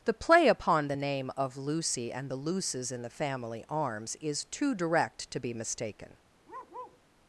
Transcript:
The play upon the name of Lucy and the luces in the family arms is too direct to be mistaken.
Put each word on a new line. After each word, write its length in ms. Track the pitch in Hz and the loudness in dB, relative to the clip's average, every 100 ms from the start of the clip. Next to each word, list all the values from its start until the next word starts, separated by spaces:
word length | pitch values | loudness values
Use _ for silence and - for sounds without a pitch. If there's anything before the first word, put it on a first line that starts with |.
The 100 | - | 0
play 320 | 214 - 339 294 | -2 8 10 10
upon 400 | 185 - 160 147 | 6 4 4 4
the 80 | |
name 360 | 139 143 139 131 | -2 0 -2 -4
of 260 | - 135 135 | -4 -4 -2
Lucy 520 | 139 160 160 - 117 | -2 0 0 -2 -4
and 200 | 127 139 | -6 -6
the 80 | 131 | -4
luces 560 | 147 190 - 127 123 | -2 -2 -4 -6 -6
in 100 | 123 | -6
the 80 | 120 | -10
family 540 | - 147 135 117 113 - | -6 -4 -4 -6 -8 -6
arms 460 | 151 139 107 110 - | -4 -2 -4 -8 -6
is 220 | 151 143 | -4 -4
too 320 | - - 285 214 | -8 -4 -2 -2
direct 560 | 170 165 120 - - | 2 2 2 -4 -10
to 80 | 147 | -6
be 160 | 127 | -6
mistaken. 640 | 117 113 - 113 - - - _ _ - 466 - 440 494 _ _ _ | -6 -6 -6 -8 -8 -18 -20 _ _ -16 -16 -14 -16 -16 _ _ _